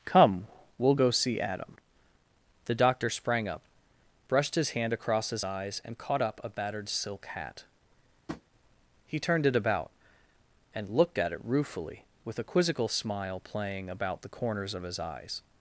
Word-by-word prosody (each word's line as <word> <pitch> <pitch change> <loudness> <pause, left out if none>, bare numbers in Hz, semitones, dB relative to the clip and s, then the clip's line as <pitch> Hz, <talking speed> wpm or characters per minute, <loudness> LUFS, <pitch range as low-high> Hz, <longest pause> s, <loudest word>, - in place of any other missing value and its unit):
Come, 95 -2 +8 0.3
we'll 135 +3 +6
go 130 -3 +6
see 120 -1 +3
Adam." - - -4 0.9
The 120 - 0
doctor 125 -1 +4
sprang 115 -1 0
up, - - -6 0.7
brushed 140 +3 +3
his 160 -4 +2
hand 115 -1 0
across 110 -1 0
his 110 -4 -2
eyes, 95 +1 -4
and 115 +1 -10
caught 140 -1 -1
up 110 - -1
a 120 - -6
battered 105 0 -5
silk 100 -2 -2
hat. - - -9 1.4
He 155 - -3
turned 165 -1 +2
it 135 -3 +5
about 115 - +1 0.8
and 105 -3 -6
looked 170 +9 +4
at 85 0 +1
it - - -7
ruefully, 140 +5 -2 0.2
with 115 +1 -7
a - - -2
quizzical 165 -7 +2
smile 100 -5 -2
playing 100 -3 -6
about 95 0 -4
the - - -13
corners 100 -4 -3
of 90 0 -7
his 90 0 -5
eyes. - - -7
115 Hz, 160 wpm, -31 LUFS, 100-130 Hz, 1.4 s, Come